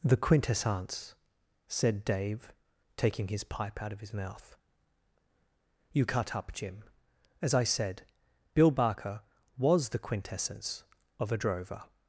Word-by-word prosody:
"The 130 -4 +7
quintessence," 110 - +2 0.5
said 105 -3 +1
Dave, 105 +4 -3 0.4
taking 105 - +1
his 105 +1 -3
pipe 105 -1 -7
out 105 0 -6
of 100 - -12
his 105 0 -13
mouth. 95 -3 -9 1.3
"You - - +3
cut - - -1
up, - - -6
Jim. 100 +1 -8 0.6
As - - +1
I 125 - +6
said, 105 -4 0 0.5
Bill 160 +1 +9
Barker 110 -5 0 0.4
was 145 -1 +5
the - - -3
quintessence 100 -5 -4 0.3
of - - -2
a 115 - +2
drover. 95 -5 -4
105 Hz, 130 wpm, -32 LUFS, 100-120 Hz, 1.3 s, Bill